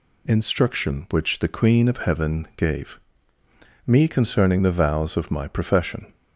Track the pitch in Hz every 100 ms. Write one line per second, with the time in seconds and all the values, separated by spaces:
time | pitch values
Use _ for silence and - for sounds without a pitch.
0 | _ _ - 110 - - 127 - - 69
1 | - 82 - - - - 113 117 120 123
2 | - 78 78 80 80 - 82 71 - -
3 | _ _ _ _ _ _ - _ - 123
4 | 156 - 117 - 95 92 95 87 76 76
5 | 78 - 78 73 71 - 85 95 - -
6 | - _ _